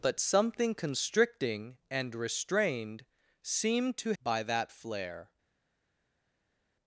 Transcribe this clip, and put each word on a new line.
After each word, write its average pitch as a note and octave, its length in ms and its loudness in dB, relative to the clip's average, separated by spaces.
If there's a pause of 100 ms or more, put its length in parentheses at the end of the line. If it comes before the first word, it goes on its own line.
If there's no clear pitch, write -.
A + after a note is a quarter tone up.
But B2+ 180 0
something A3+ 540 4
constricting B2+ 1040 0 (140)
and C3 240 -4
restrained A#2 880 -2 (380)
seemed A#3+ 540 0
to A3 160 -2 (100)
by A2+ 200 0
that A#2 280 -2
flare. F2+ 640 -8 (1500)